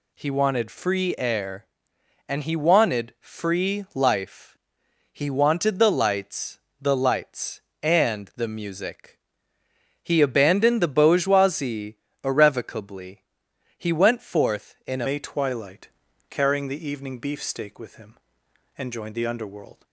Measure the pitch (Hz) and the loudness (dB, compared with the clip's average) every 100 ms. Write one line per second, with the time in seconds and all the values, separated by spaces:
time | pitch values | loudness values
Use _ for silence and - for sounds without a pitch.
0 | _ _ 147 135 139 131 110 - 180 190 | _ _ -4 0 2 0 -4 -4 -2 0
1 | 185 - 123 110 98 95 _ _ _ _ | -2 -2 -2 -2 -4 -10 _ _ _ _
2 | _ _ - 143 143 165 151 196 214 123 | _ _ -8 -6 -2 0 4 6 6 0
3 | 117 _ - - 165 175 190 202 190 135 | -4 _ -20 -6 -2 0 -2 -4 -8 0
4 | 131 104 95 - - _ _ _ _ _ | 2 2 -4 -16 -20 _ _ _ _ _
5 | _ - 147 135 143 175 214 185 220 151 | _ -8 -4 2 2 2 -2 2 2 4
6 | 110 101 - - - - _ _ 139 135 | 0 0 -4 -12 -12 -14 _ _ -2 2
7 | 127 107 - - - - _ _ 156 170 | 2 0 -6 -12 -14 -14 _ _ 0 2
8 | 127 107 101 - 113 110 104 95 92 - | 2 -2 -10 -6 -6 -6 -10 -8 -10 -10
9 | - _ _ _ _ _ _ _ _ _ | -20 _ _ _ _ _ _ _ _ _
10 | - 170 143 127 143 196 226 240 170 131 | 0 4 4 4 4 4 2 2 2 4
11 | 151 175 190 190 190 - 131 110 104 - | 4 4 4 4 4 0 -4 -4 -6 -12
12 | _ _ 135 135 151 131 - 113 101 98 | _ _ -2 4 4 4 -6 -10 -8 -12
13 | 92 92 _ _ _ _ _ _ 175 160 | -12 -16 _ _ _ _ _ _ -2 4
14 | 196 247 - 165 123 104 - _ - 131 | 4 2 -2 0 0 -2 -8 _ -8 -4
15 | 131 143 - 147 135 123 98 98 - _ | -4 -4 -6 -4 -4 -4 -10 -16 -20 _
16 | _ _ _ - 139 143 139 147 156 139 | _ _ _ -2 0 0 -4 -6 -8 -8
17 | 135 127 143 143 - - 104 - 110 - | -8 -8 -6 -6 -8 -8 -10 -12 -16 -16
18 | 107 _ _ _ _ _ _ - 127 117 | -20 _ _ _ _ _ _ -10 -8 -8
19 | 110 110 117 120 104 101 101 - _ | -8 -4 -4 -4 -8 -10 -16 -20 _